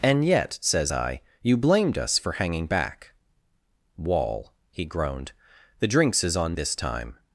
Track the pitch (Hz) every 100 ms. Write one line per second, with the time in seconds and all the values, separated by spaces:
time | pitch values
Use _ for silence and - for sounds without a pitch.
0 | 131 143 156 160 - - - 85 73 64
1 | 62 64 _ _ 120 123 139 202 190 92
2 | - - 92 - 90 82 82 95 69 -
3 | - _ _ _ _ _ _ _ _ -
4 | 82 85 57 53 - _ _ - 80 85
5 | 73 67 67 - _ - _ _ 113 135
6 | 151 - 90 87 82 82 76 - 67 58
7 | 57 - _